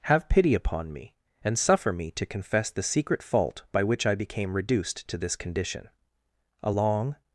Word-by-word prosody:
Have 155 +3 +4
pity 175 - +6
upon 80 -4 -4
me, 75 - -14 0.3
and 110 +2 0
suffer 185 - +5
me 85 -3 -6
to - - -4
confess 110 +2 -1
the - - -5
secret - - +1
fault - - 0
by 100 - +3
which 115 +2 +1
I 105 - +4
became 100 -2 -5
reduced 100 +1 -1
to - - -4
this 90 0 -2
condition. 90 -1 -5 0.7
"A 105 - 0
long 105 +6 +1
105 Hz, 180 wpm, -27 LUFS, 95-115 Hz, 0.7 s, pity